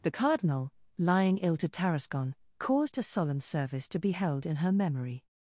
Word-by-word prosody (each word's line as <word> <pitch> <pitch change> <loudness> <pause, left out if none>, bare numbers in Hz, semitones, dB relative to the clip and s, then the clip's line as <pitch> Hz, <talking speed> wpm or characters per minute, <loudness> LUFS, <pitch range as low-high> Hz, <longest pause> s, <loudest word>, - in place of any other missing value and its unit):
The - - +2
Cardinal, 170 - +1 0.3
lying 185 +2 +4
ill 175 -4 +1
to 175 - -1
Tarascon, 145 -6 -1 0.2
caused 275 0 +1
a - - +1
solemn 150 -9 +1
service 135 -2 -1
to 185 - -2
be 195 +4 0
held 175 -7 -1
in 155 - -2
her 180 +5 +1
memory. 130 -10 -1
170 Hz, 175 wpm, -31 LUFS, 140-190 Hz, 0.3 s, lying